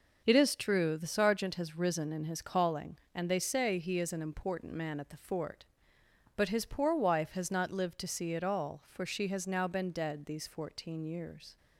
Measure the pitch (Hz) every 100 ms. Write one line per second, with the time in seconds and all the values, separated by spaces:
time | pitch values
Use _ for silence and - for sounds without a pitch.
0 | _ _ - 247 277 - - 190 165 156
1 | 165 - 208 202 190 175 165 160 180 170
2 | 151 156 156 165 - 185 175 151 156 165
3 | _ - 175 185 - 262 240 185 165 180
4 | 170 165 156 147 190 175 - 160 160 147
5 | 143 160 - 185 156 - - _ _ _
6 | _ _ _ - 196 226 - - 294 330
7 | 190 160 165 185 175 190 180 190 180 -
8 | 180 - 175 165 180 202 147 151 - -
9 | 180 - 196 190 185 185 185 190 185 165
10 | 156 147 147 156 - - 156 - - 160
11 | 156 170 160 156 - - _